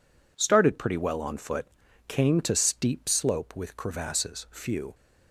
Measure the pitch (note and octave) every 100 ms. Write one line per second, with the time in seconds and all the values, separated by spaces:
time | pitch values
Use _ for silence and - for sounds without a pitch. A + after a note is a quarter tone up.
0 | _ _ _ - - G#3 E3+ - - F2
1 | F2 D#2+ D2+ D2+ - D2 - _ _ _
2 | - - C3+ E3 - G2 - - A#2+ D#2+
3 | - - C3+ E2+ - F#2+ F2 - G2+ E2+
4 | D#2+ D#2 - D2+ - - - F#2 C#2 -
5 | _ _ _